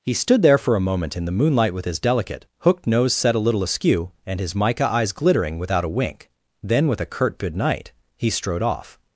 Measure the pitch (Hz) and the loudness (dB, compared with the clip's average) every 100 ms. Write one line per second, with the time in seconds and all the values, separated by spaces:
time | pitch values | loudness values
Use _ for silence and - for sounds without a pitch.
0 | - 120 - 247 165 139 - 107 95 95 | -4 -4 2 6 6 6 4 2 2 0
1 | 80 87 85 95 156 127 110 90 90 80 | -2 -4 -2 0 2 2 0 -2 -6 -2
2 | 120 123 - 65 - _ - 180 - 113 | 0 0 -2 -10 -14 _ 0 2 0 2
3 | 127 - 120 113 110 110 92 - 180 92 | 2 2 0 2 0 0 -2 -2 0 0
4 | 87 _ - 92 90 101 104 123 127 117 | -2 _ -8 -6 -4 -2 -2 0 -2 0
5 | 107 - 165 117 80 82 90 92 85 101 | -2 0 0 2 -2 -4 -2 -2 -2 -4
6 | 104 - - _ _ _ 98 120 160 107 | -4 -8 -20 _ _ _ -2 0 2 -2
7 | 82 - 127 - 92 82 139 78 - _ | -6 -2 -4 -2 -6 -2 -4 -4 -8 _
8 | _ _ 117 - 101 87 117 - - - | _ _ -4 -2 -4 -2 -2 -4 -10 -20
9 | _ | _